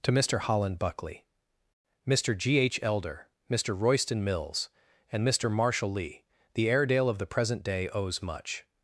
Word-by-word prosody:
To - - +3
Mister 135 +1 +3
Holland 100 -5 0
Buckley, - - -6 0.8
Mister 130 -3 +3
G 125 +9 +2
H 130 -3 +3
Elder, 105 -3 -3 0.2
Mister 115 -3 0
Royston 115 0 +2
Mills, 95 -4 -2 0.4
and 110 +2 -1
Mister 120 -2 +3
Marshall 110 -2 +1
Lee, 100 -3 -7 0.3
the 115 0 +2
Airedale 130 -1 +4
of 105 - -2
the 100 - -4
present 120 0 -1
day 95 -2 -2
owes 95 -4 -3
much. - - -7
115 Hz, 155 wpm, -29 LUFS, 100-125 Hz, 0.8 s, Airedale